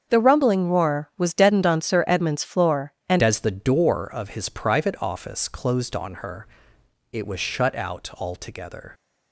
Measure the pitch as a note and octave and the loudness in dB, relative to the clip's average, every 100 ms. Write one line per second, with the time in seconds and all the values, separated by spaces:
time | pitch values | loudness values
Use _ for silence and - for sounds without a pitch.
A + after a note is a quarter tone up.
0 | _ A#3 A#3+ D4 C4+ F#3+ F3 F3+ D#3+ D3 | _ 4 6 6 4 2 2 2 2 0
1 | D3+ - F3 - G3 G3+ F3 D#3+ - F3+ | -6 -4 -2 4 4 6 2 0 2 0
2 | - F3 E3 D3 - F#3 E3+ C#3+ C#3 _ | 2 2 0 -2 -4 2 2 2 -4 _
3 | - F#3 A2+ G#2+ A2 G2 - C#3 E3 E2 | 0 2 4 2 -2 -2 0 2 2 0
4 | F#2 A#2+ G2+ A2+ - - A2 A#2+ G3 - | -4 -10 -8 -8 -10 -4 0 0 0 -4
5 | G2+ F2 - G2+ - - B2+ B2 A#2+ G2 | -6 -6 -10 -8 -8 -4 -2 -2 -2 -6
6 | F2+ F#2 - F#2 - - _ _ _ _ | -8 -10 -12 -12 -16 -20 _ _ _ _
7 | _ A#2 G#2 F#2 - - B2+ B2 F#2 F2+ | _ -8 -6 -6 -6 0 -2 0 -8 -8
8 | - - F2 F2+ - G2 F2 - - - | -12 -10 -8 -8 -12 -12 -14 -14 -18 -20
9 | _ _ _ | _ _ _